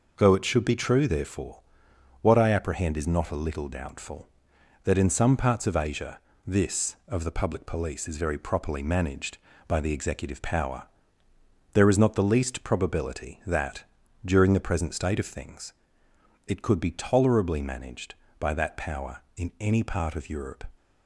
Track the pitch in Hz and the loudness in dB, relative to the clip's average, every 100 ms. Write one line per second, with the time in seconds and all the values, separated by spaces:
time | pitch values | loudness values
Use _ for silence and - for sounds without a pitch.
0 | _ - 101 95 - 120 104 120 - 127 | _ 4 6 6 4 0 2 0 2 2
1 | 147 76 69 - 65 - _ _ _ _ | 2 0 -2 -8 -12 -14 _ _ _ _
2 | _ _ 107 113 113 101 - 85 87 76 | _ _ 4 6 6 2 0 -2 -2 0
3 | 76 85 80 73 80 78 73 69 67 - | 0 0 0 -4 -4 -6 -8 -10 -12 -14
4 | - 76 - _ _ _ _ _ - 95 | -14 -16 -16 _ _ _ _ _ 0 4
5 | 95 - 120 135 123 113 110 82 76 71 | 4 4 4 4 2 0 -2 -2 -2 -6
6 | 71 - _ _ - 95 80 - - - | -10 -14 _ _ -2 0 0 -2 -6 -8
7 | _ 92 82 - 90 - - 85 82 69 | _ -6 -4 -2 -4 -6 -8 -6 -6 -6
8 | - 78 82 76 - 95 - 71 71 90 | -10 -4 -4 -4 -2 -4 -2 -4 0 0
9 | 82 69 - - _ - - 82 76 71 | 0 -4 -12 -12 _ -20 -2 -2 0 -2
10 | 90 80 71 71 - 85 69 64 - _ | -4 -6 -8 -8 -4 -2 -4 -8 -16 _
11 | _ _ _ _ _ _ _ 107 101 101 | _ _ _ _ _ _ _ 6 6 8
12 | 110 - 98 120 127 - - 98 90 82 | 4 4 2 2 0 -8 -4 0 0 -2
13 | 67 65 65 - - 82 69 - - _ | -4 -8 -14 -14 -4 -2 -2 -10 -20 _
14 | _ _ 90 95 95 95 - 85 85 - | _ _ 2 6 6 4 2 -2 -2 -4
15 | 90 101 - - - - - _ _ _ | -2 -2 -4 -10 -14 -16 -18 _ _ _
16 | _ _ _ _ - 95 - 95 87 - | _ _ _ _ -8 -6 0 0 0 -4
17 | - 127 131 117 87 78 69 64 64 60 | 0 2 4 4 2 -2 -4 -8 -10 -14
18 | - - _ _ 78 76 78 - - 71 | -16 -18 _ _ -4 0 -2 -4 -8 -6
19 | 67 - _ - 87 _ 107 110 - 95 | -8 -14 _ -8 -8 _ 0 0 0 -4
20 | 82 78 - 76 67 - - - _ _ | -4 -4 -8 -8 -8 -12 -16 -16 _ _